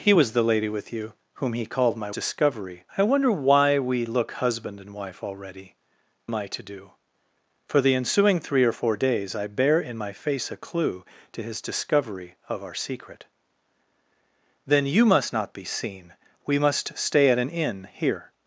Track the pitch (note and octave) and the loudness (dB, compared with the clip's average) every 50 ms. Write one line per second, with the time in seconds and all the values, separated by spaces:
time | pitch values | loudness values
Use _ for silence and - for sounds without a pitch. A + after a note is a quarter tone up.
0 | - G#3 G3+ F3 C#3 A2 A2 B2 A2+ A2+ A2+ A2 G#2+ G#2+ G#2+ G#2+ - - A#2+ A2+ | 6 6 6 6 6 4 2 2 2 4 2 2 0 -2 -4 -6 -8 -6 -8 -8
1 | G#2+ A2 - _ _ _ _ - D3 B2 A2+ A#2+ A2+ - - C3 B2+ A#2+ G#2+ A2+ | -8 -8 -12 _ _ _ _ -6 -4 -4 -2 -4 -6 -4 -2 2 2 2 2 0
2 | G#2+ G#2 G2+ A2+ - - - - D3+ C#3+ A#2+ A2 G2 F#2 F2+ F2+ _ _ - - | -8 -8 -6 -6 -8 -8 -2 0 0 0 0 -2 -10 -10 -10 -14 _ _ -2 0
3 | G3+ G#3+ C4+ C#4 C#4 B3+ G#3 D#3 C3+ C3+ C#3 C#3+ C#3+ C#3+ C#3+ C#3+ C3 B2+ B2+ B2 | 2 2 2 2 2 2 0 2 4 4 6 6 6 4 2 2 0 0 0 0
4 | A#2 A2+ A2+ B2 A2+ - - - C3 B2 A2+ A2+ A2 G#2+ G2+ G2+ G2 G2+ G2+ G#2 | -2 0 0 0 -2 -2 -4 -2 0 0 0 -2 -6 -10 -10 -10 -14 -12 -10 -8
5 | G2 F#2+ F#2 - - G#2 G2 G2 G2 F#2+ F#2 F#2+ F#2+ F#2 _ _ _ _ _ _ | -8 -8 -8 -8 -8 -8 -8 -8 -10 -12 -12 -14 -16 -18 _ _ _ _ _ _
6 | _ _ _ _ _ - A#2 G#2+ G2+ G2 - - G#2+ G2+ G2+ F#2+ F#2+ - _ _ | _ _ _ _ _ -6 -4 -4 -4 -6 -10 -12 -10 -12 -14 -14 -14 -18 _ _
7 | _ _ _ _ _ _ _ _ _ _ _ _ _ - - D3 B2 C3+ C3 B2+ | _ _ _ _ _ _ _ _ _ _ _ _ _ 0 0 4 4 4 2 2
8 | B2+ - - G3+ G3 G#3 F#3+ E3 - - D3 C3 B2+ A#2 A2 - - A#2 G#2+ G2+ | 0 0 2 4 4 4 4 2 -2 0 2 4 4 4 2 0 -2 -2 0 0
9 | C3 C3 B2 G#2+ G2 F#2 - G#2+ G2+ G#2 G#2 A2 C3 C#3+ D#3 E3+ E3 C3+ A#2 A2+ | 0 0 0 0 -2 -4 -6 -6 -6 -6 -2 0 2 2 2 2 0 -4 -8 -8
10 | G#2+ G2+ G2+ - - D3+ C#3+ C3 - - G#2+ - - - - E3+ E3 B2+ F#2 F#2 | -8 -8 -10 -6 -4 -4 -4 -4 -4 -8 -10 -12 -12 -6 -4 -2 -2 -2 -2 -4
11 | - - - - - _ - - G#2+ A2+ A2 - - - G2 - - - D#3 D3 | -12 -18 -20 -20 -20 _ -10 -8 -8 -8 -8 -8 -8 -6 -8 -8 -2 2 2 2
12 | C3 A#2 G2+ F#2 F2+ F2 _ _ _ - A#2 G2 G2 F#2 E2+ - - - C3 - | 2 0 -10 -10 -10 -12 _ _ _ -8 -8 -6 -6 -10 -8 -8 -8 -8 -8 -10
13 | - - F2+ _ - _ _ _ _ _ _ _ _ _ _ _ _ _ _ _ | -10 -18 -20 _ -20 _ _ _ _ _ _ _ _ _ _ _ _ _ _ _
14 | _ _ _ _ _ _ _ _ _ _ _ _ _ C3+ C#3+ C#3+ C#3 C#3 D3 G#3 | _ _ _ _ _ _ _ _ _ _ _ _ _ 2 2 2 4 4 4 4
15 | A#3+ A3+ F#3 C#3+ - - - A2+ G#2 - _ G2+ F#2 - - - - G#2+ G2 F#2+ | 6 6 6 4 2 0 -2 -2 -4 -4 _ -12 -10 -8 -8 -6 -6 -6 -8 -10
16 | F2 F2 - _ _ _ _ _ _ - C#3+ C#3+ D3 D3 C3+ - - - - - | -18 -20 -20 _ _ _ _ _ _ -2 0 2 2 2 2 0 -6 -8 -8 -8
17 | - - - D3 C#3+ C3+ B2 B2 B2 C#3+ E3 E3+ D#3+ B2+ G2+ F#2+ F#2+ - _ - | -8 0 4 4 6 6 4 2 0 -2 -2 -2 -2 -2 -4 -6 -12 -16 _ -2
18 | E3 C#3 G2+ F2+ - _ _ _ _ | -2 -2 -2 -2 -8 _ _ _ _